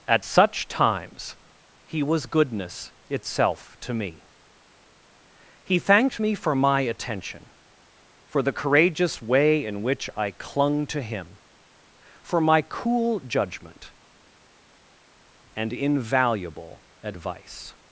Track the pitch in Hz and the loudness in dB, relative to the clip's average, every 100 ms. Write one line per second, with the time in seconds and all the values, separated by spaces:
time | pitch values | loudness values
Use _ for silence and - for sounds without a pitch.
0 | - 113 - - 214 - - - 127 98 | 2 0 4 4 4 2 -8 2 2 2
1 | 92 - - - - _ _ _ - 160 | -6 -14 -16 -16 -20 _ _ _ -8 -4
2 | 143 160 - 160 143 110 90 - - - | 0 0 0 2 2 0 -6 -10 -16 -18
3 | _ 139 - - 110 82 - - - 117 | _ -6 -4 2 2 0 -12 -14 -6 -4
4 | 98 80 - _ _ _ _ _ _ _ | -4 -8 -20 _ _ _ _ _ _ _
5 | _ _ _ _ - - - 185 - 202 | _ _ _ _ -20 -20 -2 0 6 6
6 | 262 - 214 208 165 135 139 139 131 113 | 6 0 -2 0 0 2 2 2 0 -4
7 | - 101 - - - - _ _ _ _ | -6 -8 -8 -16 -20 -20 _ _ _ _
8 | _ _ _ 143 131 - 143 147 175 156 | _ _ _ -2 0 -2 4 4 4 2
9 | 180 - 110 127 151 156 110 101 113 135 | -2 -2 2 4 4 2 0 -4 -2 -4
10 | - - 104 - - 143 143 147 147 151 | -6 -4 -4 -6 -6 0 2 2 -2 -6
11 | 110 107 85 95 _ _ _ _ _ _ | -6 -8 -10 -20 _ _ _ _ _ _
12 | - - - 170 160 160 - - 233 240 | -20 -20 -2 0 4 2 2 -6 -2 0
13 | 233 220 123 131 95 - 85 - - - | 0 -2 -2 -2 -2 -6 -16 -20 -20 -20
14 | _ _ _ _ _ _ _ _ _ _ | _ _ _ _ _ _ _ _ _ _
15 | _ _ _ _ - - 110 110 143 143 | _ _ _ _ -14 -6 -6 -2 -2 -2
16 | 113 131 127 110 87 80 82 95 _ _ | 0 2 2 0 -4 -10 -14 -16 _ _
17 | 107 92 90 87 - - - - _ | -12 -8 -8 -10 -16 -18 -18 -20 _